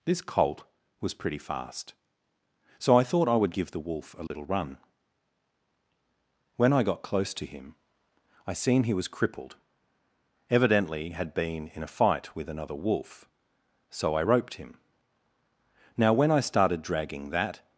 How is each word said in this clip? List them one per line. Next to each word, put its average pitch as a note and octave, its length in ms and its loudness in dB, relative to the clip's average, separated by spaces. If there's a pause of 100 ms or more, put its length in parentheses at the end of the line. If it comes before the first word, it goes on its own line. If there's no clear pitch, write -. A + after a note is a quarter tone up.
This F3 160 0
colt - 420 0 (360)
was G2 140 -4
pretty D2+ 240 -4
fast. - 560 -10 (840)
So B2 180 6
I B2 60 6
thought E3 260 2
I A#2 60 4
would G2+ 180 2
give F2+ 180 -4
the D#2 140 -8
wolf D#2+ 320 -8
a E2+ 60 -10
little D2+ 220 -8
run. D#2+ 320 -4 (1800)
When B2 180 4
I C3+ 100 4
got F#2+ 200 0
close G2 320 -2
to F#2 100 -8
him, C#2 300 -14 (720)
I F#2+ 60 -6
seen B2+ 320 2
he A2+ 80 0
was F2+ 140 -2
crippled, - 480 -4 (920)
evidently G2+ 600 4
had E2 240 -6
been E2 420 -4
in D#2+ 80 -8
a D#2 100 -12
fight F#2+ 420 0
with D#2 140 -8
another D#2 260 -8
wolf, E2 520 -4 (640)
so - 260 -2
I D#2+ 80 2
roped A2+ 340 0
him. B1 240 -18 (1160)
Now A2 160 6
when C#3+ 180 4
I D3 100 4
started F2+ 400 2
dragging D2 500 -6
that F2 300 -4 (160)